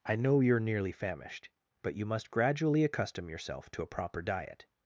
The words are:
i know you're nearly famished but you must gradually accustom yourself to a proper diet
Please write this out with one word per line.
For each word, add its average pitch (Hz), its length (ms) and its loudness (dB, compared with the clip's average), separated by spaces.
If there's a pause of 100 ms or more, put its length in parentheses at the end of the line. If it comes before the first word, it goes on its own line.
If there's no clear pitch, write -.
i 110 120 0
know 135 240 4
you're 123 200 6
nearly 107 320 0
famished - 600 -8 (320)
but 85 100 -2
you 104 140 -4
must 110 240 -4
gradually 147 520 4
accustom 92 460 -2
yourself 76 420 -8
to - 120 -6
a 80 40 -6
proper 87 360 -6
diet 92 420 -6 (200)